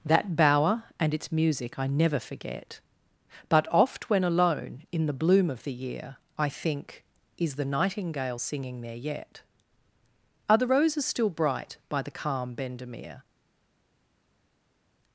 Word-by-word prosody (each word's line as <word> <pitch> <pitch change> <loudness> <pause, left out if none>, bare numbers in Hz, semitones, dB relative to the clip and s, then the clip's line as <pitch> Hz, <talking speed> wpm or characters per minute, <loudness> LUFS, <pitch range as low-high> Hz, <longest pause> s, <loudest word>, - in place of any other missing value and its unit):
That 165 +3 +3
bower 155 +9 +5
and 155 -2 +1
its 155 - -4
music 155 -6 0
I 135 0 -1
never 145 +1 +2
forget, - - -10 0.7
But 155 -1 +5
oft 225 +11 +3
when 195 -3 +4
alone, 175 -5 +1
in 165 -2 0
the 145 - -1
bloom 175 +6 +4
of 130 -4 -7
the 140 - -5
year, 125 +1 -8 0.2
I 150 -1 +1
think 145 0 -5 0.3
is 165 -5 -2
the 145 0 -2
nightingale 140 - -2
singing 130 -2 -5
there 115 0 -9
yet? 150 +5 -8 1.1
Are 215 +1 +8
the 250 +1 0
roses 295 +2 +3
still 230 -4 +1
bright 155 -6 -2
by 140 -2 -1
the - - -10
calm 130 -4 -4
Bendemeer? 125 -2 -9
150 Hz, 140 wpm, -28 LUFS, 135-175 Hz, 1.1 s, Are